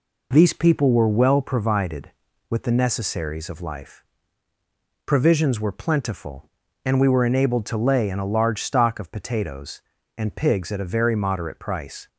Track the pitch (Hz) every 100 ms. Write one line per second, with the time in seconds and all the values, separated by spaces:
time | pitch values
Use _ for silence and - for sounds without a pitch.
0 | _ _ _ 139 175 - 170 156 139 120
1 | 110 107 127 143 - 127 107 104 92 76
2 | - _ _ _ _ 117 - 120 127 -
3 | 104 92 78 78 80 82 85 71 - -
4 | _ _ _ _ _ _ _ _ _ _
5 | - 139 147 156 151 113 107 - - 151
6 | - 98 76 67 _ _ _ _ 131 131
7 | 135 127 120 127 135 120 107 113 123 135
8 | 104 92 98 110 113 107 - 131 120 -
9 | 98 107 - 113 85 69 71 - _ _
10 | _ - 107 - 151 101 87 101 92 113
11 | 117 110 98 92 82 - - 90 71 -
12 | -